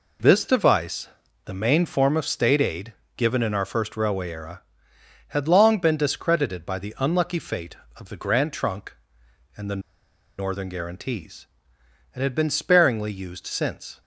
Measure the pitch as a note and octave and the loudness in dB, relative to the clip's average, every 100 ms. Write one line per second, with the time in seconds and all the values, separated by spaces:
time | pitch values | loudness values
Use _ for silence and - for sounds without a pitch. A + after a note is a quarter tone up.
0 | _ _ A#2+ G3+ - B3+ E3 F#2+ E2+ - | _ _ 6 6 4 2 4 4 0 -10
1 | - _ _ _ - F#2+ A2 D#3 F3 - | -14 _ _ _ -10 -4 2 2 2 2
2 | C3+ D#3 - - B2+ C#3+ A2 E2 G#2 _ | 2 2 -4 0 2 2 0 -2 -10 _
3 | _ - A#2 A#2+ A2+ G#2 G2 A#2 G#2+ A2+ | _ 0 0 2 0 0 0 -2 -2 0
4 | A2 F#2+ F2+ D#2+ D#2+ F2 _ _ _ _ | 0 0 -4 -6 -10 -14 _ _ _ _
5 | - - _ D3 C#3+ F3+ A3 G#3+ E3 D#3 | -20 -20 _ -4 4 6 6 4 0 2
6 | D3 - - E3 B2+ F#2 - F#2+ G2+ - | -2 -2 -2 0 0 -4 -6 -6 -6 -4
7 | C3+ F3+ F3 E3+ - G2 E2+ - - - | 0 0 0 -4 -4 -6 -6 -16 -20 -20
8 | G2+ F#2+ G2 A2+ D3+ - A#2 G2 - - | -14 -8 0 2 0 -2 -4 -4 -12 -20
9 | _ _ _ _ _ - G2+ G2 - _ | _ _ _ _ _ -10 -6 -6 -6 _
10 | _ _ _ - G2 F#2+ F#2+ F2+ F2 F2+ | _ _ _ -6 -4 -4 -4 -6 -6 -8
11 | - A2+ E2+ - - _ _ _ _ _ | -6 -6 -8 -20 -20 _ _ _ _ _
12 | _ B2+ C3+ B2+ D#3 - - F3+ D#3 A2+ | _ -4 -2 0 -2 -2 4 6 6 2
13 | G#2+ G2 F#2 F2+ - - C#3 - - - | -4 -6 -8 -10 -10 -4 -4 -4 -16 -20